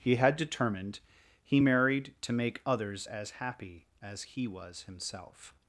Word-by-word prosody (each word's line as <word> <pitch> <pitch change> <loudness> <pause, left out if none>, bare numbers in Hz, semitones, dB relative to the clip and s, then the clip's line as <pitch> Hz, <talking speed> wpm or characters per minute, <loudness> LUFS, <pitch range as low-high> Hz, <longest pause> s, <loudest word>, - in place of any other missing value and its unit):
He 125 -1 +4
had 130 +3 +6
determined 115 - -2 0.4
he 140 - +4
married 135 0 +5
to - - -5
make 120 0 -1
others 105 -7 -2
as 105 -1 -8
happy 105 -9 -9 0.2
as 100 0 -9
he 130 - -6
was 95 -5 -10
himself. 90 -2 -11
120 Hz, 150 wpm, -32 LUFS, 100-130 Hz, 0.4 s, had